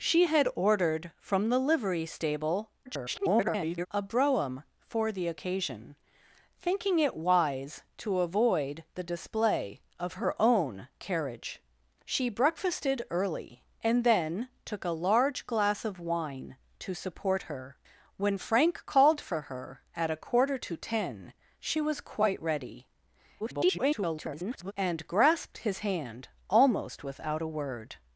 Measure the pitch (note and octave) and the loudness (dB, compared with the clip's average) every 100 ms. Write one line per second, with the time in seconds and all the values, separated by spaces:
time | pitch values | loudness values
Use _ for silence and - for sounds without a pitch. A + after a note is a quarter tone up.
0 | - E4 E4+ D#4 C#4 - G3 G#3 E3+ D#3 | 2 4 4 4 2 2 2 4 2 0
1 | E3 _ - F#3+ A3 B3+ C4+ D#4 G#3 E3+ | -6 _ -2 0 2 2 2 2 2 -2
2 | D#3+ - D3+ D3 D#3 F#3 A3+ _ - D3 | -4 -2 -2 0 0 -2 -4 _ -10 -8
3 | B2 - - A3 G3+ E3 D#3+ F3 F3 G3+ | -6 -2 2 2 2 -2 -2 -4 -4 -6
4 | G3 A#3 C#4+ B3 C3+ B2+ - _ _ A3+ | -2 0 2 2 -2 -6 -12 _ _ -2
5 | A3 F#3+ E3+ E3 F3+ F#3+ - A2 A2+ C#3+ | -2 -2 -4 -4 -4 -4 -4 -8 -12 -20
6 | _ _ _ _ _ _ F4 G4 G4+ E4+ | _ _ _ _ _ _ -2 -2 2 2
7 | D4 D#3+ E3+ F3+ D#3 C3+ C#3 - _ - | 2 0 2 4 4 -2 -8 -12 _ -8
8 | A3 F#3 F3 F#3+ A#3+ F3 C#3 D3 - - | -2 0 2 2 4 4 0 -6 -10 -10
9 | E3+ E3+ - A3 A3 E3 G2+ - _ _ | -6 -6 -4 0 2 2 -4 -10 _ _
10 | F3 F#3 A3 - A#3 A3+ C#3+ G2 A#2 _ | -8 -2 -4 4 4 4 2 -4 -12 _
11 | - F3 C#3+ A#2 - - _ _ _ _ | -4 -2 -2 -6 -12 -14 _ _ _ _
12 | - - B3 G3+ C#4 D#4+ F#4 - C4+ C4+ | -6 -2 -2 2 2 2 -4 -2 -2 -2
13 | - E3+ G3 C#3+ D2 - _ _ A3+ A#3+ | -2 -2 -2 -4 -8 -16 _ _ 0 2
14 | A#3+ G#3 D#3 F3+ B3+ _ - G3+ F3 D#3+ | 4 4 2 -2 -6 _ -10 -6 -4 -2
15 | F3+ A3+ C4+ C4 - A3+ G#3 G#3 A3 F3+ | 2 4 2 -2 -4 0 0 0 -4 -6
16 | E3+ E3+ D#3 C3+ C3+ C3 _ _ - F3+ | -2 -2 -2 -6 -10 -14 _ _ -8 -6
17 | F#3 - G3 F#3 - C3+ C3 - _ - | -8 -4 0 0 -2 -8 -10 -18 _ -20
18 | _ - G3+ G3 - A3+ E4 - - C4+ | _ -2 0 0 2 4 4 2 2 6
19 | C#4+ D4+ - D#3+ - B2+ C3 - _ E3+ | 6 6 -2 -4 -4 -10 -10 -14 _ -4
20 | E3 D#3 - A#3+ C4+ C4+ - E3 - A3+ | -2 -2 2 2 4 0 -4 -8 -4 -2
21 | E3+ G2+ F#2+ _ _ _ - D#4 G3+ - | -2 -6 -14 _ _ _ -4 -2 0 -2
22 | - - G#3+ F#3+ D#3+ D3+ B2+ A#2 - _ | -6 2 2 2 -2 -2 -4 -12 -18 _
23 | _ _ _ _ A3 C#3 E3 - C#4 C#4+ | _ _ _ _ -6 0 0 2 0 0
24 | F3 D#3 E3+ D3+ F#3 - F3+ G3+ F#3 E3 | -2 -2 -6 -6 -6 -6 -8 -2 -2 -2
25 | - F#3 C#4 - - - G#3+ F#3 G#3 F3+ | -2 4 4 4 -4 -4 -4 -2 -2 -2
26 | B2+ A2+ - _ - G#3+ C4+ F3 G2 - | -4 -10 -16 _ 2 4 6 4 -4 -8
27 | C#3 C3 - D#3 D#3+ D#3 C#3+ A#2+ A2 - | -10 -6 -4 -4 -4 -4 -4 -6 -10 -18
28 | _ | _